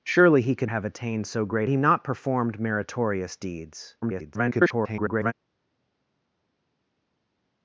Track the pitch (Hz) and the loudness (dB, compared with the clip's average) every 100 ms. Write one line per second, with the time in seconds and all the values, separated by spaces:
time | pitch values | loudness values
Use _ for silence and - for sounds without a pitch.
0 | - - 180 147 120 127 117 113 101 - | 2 6 8 8 4 0 -2 -2 -4 -6
1 | 120 113 101 117 104 110 110 135 147 165 | -6 -4 -4 -4 -2 0 0 2 4 2
2 | - 123 139 127 117 107 113 107 101 - | 0 -6 -2 -2 -2 -2 -2 -2 -4 -4
3 | 113 98 90 - 95 85 80 - - _ | -2 -2 -6 -8 -8 -8 -12 -16 -20 _
4 | 117 95 78 107 120 120 175 120 107 107 | -6 -6 -8 -4 -2 2 2 2 -4 -4
5 | 104 110 107 - _ _ _ _ _ _ | -2 -2 -2 -6 _ _ _ _ _ _
6 | _ _ _ _ _ _ _ _ _ _ | _ _ _ _ _ _ _ _ _ _
7 | _ _ _ _ _ _ | _ _ _ _ _ _